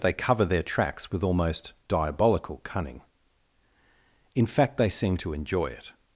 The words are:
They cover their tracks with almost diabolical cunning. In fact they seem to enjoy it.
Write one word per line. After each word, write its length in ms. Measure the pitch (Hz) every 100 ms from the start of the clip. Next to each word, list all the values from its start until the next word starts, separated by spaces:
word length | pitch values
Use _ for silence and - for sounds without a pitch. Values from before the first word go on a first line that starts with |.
They 120 | 92
cover 320 | 85 - 117
their 180 | 92 87
tracks 480 | - - 82 - -
with 120 | 92
almost 500 | 95 90 82 80 - _ -
diabolical 680 | 87 76 76 113 90 - 71
cunning. 380 | - 95 73 62 _ _ _ _ _ _ _ _ _ _ _ _ _
In 100 | 127
fact 320 | 117 - 135 -
they 120 | 110
seem 280 | - 104 90
to 160 | 92
enjoy 340 | 73 76 92 73
it. 260 | 58 - - _